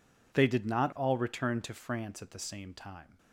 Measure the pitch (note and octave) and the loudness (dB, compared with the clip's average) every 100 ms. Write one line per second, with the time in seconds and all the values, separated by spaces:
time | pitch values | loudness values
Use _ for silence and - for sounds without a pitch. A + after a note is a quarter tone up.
0 | _ _ _ - C3+ B2 G#2+ A#2 C#3+ - | _ _ _ 6 6 6 2 2 2 2
1 | C3 B2+ A#2+ - B2 A#2+ - A2 - A#2 | 2 2 0 0 0 0 -4 -12 -6 -4
2 | A2 G2+ G2 F#2+ - G2+ F#2+ F2+ G2 F2+ | -6 -10 -14 -10 -10 -8 -10 -12 -12 -14
3 | D#2+ - _ | -16 -20 _